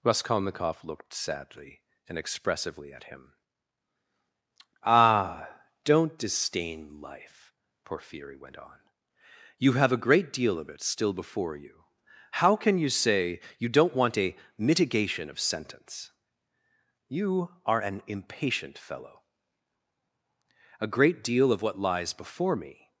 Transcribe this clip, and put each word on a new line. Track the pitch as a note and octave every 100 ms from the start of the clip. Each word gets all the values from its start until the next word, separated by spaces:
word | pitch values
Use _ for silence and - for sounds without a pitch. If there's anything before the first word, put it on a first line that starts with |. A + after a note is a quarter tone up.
Raskolnikov | A#2 G#2+ - A2 G2 - E2+ D#2+
looked | D#2+ D2+ -
sadly | - - C#2+ C#2 - C#2 - _ _ -
and | E2+
expressively | - - - E2 E2+ D2+ C#2+
at | B1+
him. | - C2+ C2 _ _ _ _ _ _ _ _ _ _ _ _ _ - _
"Ah, | - A#2 A2+ G#2+ F2+ D#2 - - _ _
don't | - D3+ E3 D#3+
disdain | G#2+ - - F#2+ E2+ D#2+ D2+ D2+
life!" | C#2+ C#2 - - - _ _ _
Porfiry | - D#2+ - D2+ C#2
went | C2+ C2+ C2+
on. | C#2 - _ _ _ _ - - - _
"You | C3+
have | B2+ C3
a | B2 A2+
great | D#3+ D#3
deal | C3 A#2+ E2+
of | D2
it | D2
still | - - G#2+
before | F#2+ E2+ A2 E2+
you. | D2 C#2 - _ _ _ - -
How | - F3
can | G#3+ A3 F#3
you | D3
say | - A#2 G2+ F2 E2+ - -
you | A#2+
don't | C#3+ E3+
want | B2+ A#2+ A2
a | F#2 - - -
mitigation | A2+ E3+ C#3+ A2+ G2+ - D2+
of | -
sentence? | - D#2+ - - - - - _ _ _ _ _ _ _ _ _ _
You | D3 G3+ F#3 F3 _
are | - A2+
an | G2+ G2 -
impatient | G2+ F#2+ - C#3 - C#2 -
fellow!" | - B1+ B1+ - _ _ _ _ _ _ _ _ _ _ _ _ _ _ _ -
"A | A2
great | G#2+ D3 F3+
deal | - A#2+ C3
of | G2+
what | G#2+ G2
lies | G2 F2+ E2+
before | - - - F#3
me?" | C3 D2+ - _ _